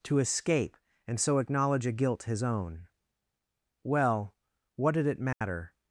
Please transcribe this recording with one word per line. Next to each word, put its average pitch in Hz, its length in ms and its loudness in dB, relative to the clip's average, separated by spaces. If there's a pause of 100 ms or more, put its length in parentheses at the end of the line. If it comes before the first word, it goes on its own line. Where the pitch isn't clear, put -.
To 143 160 2
escape 135 580 0 (300)
and 117 120 -4
so 143 200 2
acknowledge 139 480 0
a 120 60 0
guilt 123 320 0
his 113 180 -2
own! 87 460 -4 (920)
Well, 120 520 0 (400)
what 151 200 0
did 156 120 2
it 143 120 0
matter! 98 540 -4 (180)